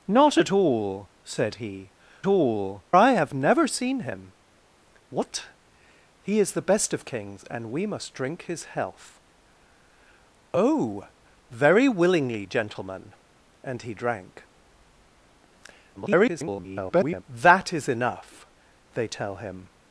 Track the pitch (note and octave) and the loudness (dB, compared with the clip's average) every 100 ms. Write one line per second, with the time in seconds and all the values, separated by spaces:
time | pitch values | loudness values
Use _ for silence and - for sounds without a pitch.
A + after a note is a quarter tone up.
0 | - A3 D4 D#4 - G3 F3+ A2+ G2+ G2 | 2 4 6 4 2 2 2 2 -2 -6
1 | G2+ _ - - A2 - A2+ F#2+ F#2+ _ | -12 _ -12 -4 -4 -4 -12 -12 -16 _
2 | _ - G3 G3 C3 G#2+ F#2+ G#2 _ F3+ | _ -6 0 2 2 0 -4 -8 _ 6
3 | B3 A3+ C#3+ C3+ C#3+ C4+ D4 - B3 C4+ | 6 4 0 0 2 4 2 -2 -4 -4
4 | C3 F#2+ F#2+ _ _ _ _ _ _ _ | -6 -10 -14 _ _ _ _ _ _ _
5 | _ C3+ - - - _ _ _ _ _ | _ -6 -6 -8 -12 _ _ _ _ _
6 | _ _ - G#3+ G3 E3+ - G#3 - D3+ | _ _ -2 0 2 0 0 0 0 -4
7 | - A#2+ G2+ G2 - A#2+ A2+ C3+ G#3 C#3+ | -6 -10 -8 -14 -10 -10 -6 -6 -4 -6
8 | - - C3 E3+ - E3+ - D3 G2 - | -10 -8 -8 -8 -10 -12 -8 -6 -6 -8
9 | - - _ _ _ _ _ _ _ _ | -20 -20 _ _ _ _ _ _ _ _
10 | _ _ _ _ _ - A#3 D#4 B2+ G2+ | _ _ _ _ _ 0 2 2 -2 -6
11 | - _ _ _ _ A2+ D3 G3 C#4 G3 | -14 _ _ _ _ 2 6 6 4 4
12 | F3 F3+ B2+ A2+ F#2+ B2+ G#2+ - F#2+ F#2 | 4 4 0 -4 -2 -2 -2 -8 -10 -12
13 | F2+ - _ _ _ _ - A#2+ A2+ G2+ | -14 -20 _ _ _ _ -10 -10 -10 -4
14 | A#2+ A2 F#2+ - - _ _ _ _ _ | -4 -4 -10 -20 -20 _ _ _ _ _
15 | _ _ _ _ _ _ - - _ G2 | _ _ _ _ _ _ -20 -20 _ -12
16 | G2 E3 A#3 E3 A2 G2 F#2 G2 F#2+ E3+ | 0 2 2 0 -6 -8 -8 -8 0 0
17 | D#3+ F3+ - A#2 D#3+ F#3 - E3 C3 A#2 | 0 -4 -10 2 6 6 2 -6 -4 -2
18 | B2 F2+ - - - _ _ _ _ - | -2 -4 -16 -20 -20 _ _ _ _ -8
19 | A2 - G#2+ G2 G#2+ F#2 F#2+ _ _ | -6 -6 -10 -8 -12 -14 -18 _ _